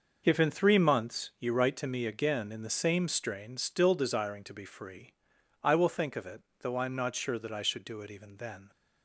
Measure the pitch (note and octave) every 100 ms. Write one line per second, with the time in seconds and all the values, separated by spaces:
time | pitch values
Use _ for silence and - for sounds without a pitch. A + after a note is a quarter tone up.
0 | _ _ - D#3+ D#3+ - G3+ G#3 D#3+ B2+
1 | A#2 - - _ A#2+ A#2+ B2+ C3 C3+ B2+
2 | A#2 A2 D3 C#3 G#2 A2 A2 - E3+ F3
3 | F3 - A#2+ G2 G#2+ C3 - - F3+ F3+
4 | B2+ A2+ G#2 G2+ G2 G#2 G2 - G2 F#2+
5 | A#2+ _ _ _ _ _ C#3+ E3 F3 -
6 | D3+ A#2 F#2+ G2 _ _ B2+ B2 C3 C3
7 | B2 - - A#2 G#2+ G#2+ G2+ - G2+ A2
8 | G#2 G2+ G2+ G2+ A#2 G2 G2 _ _ _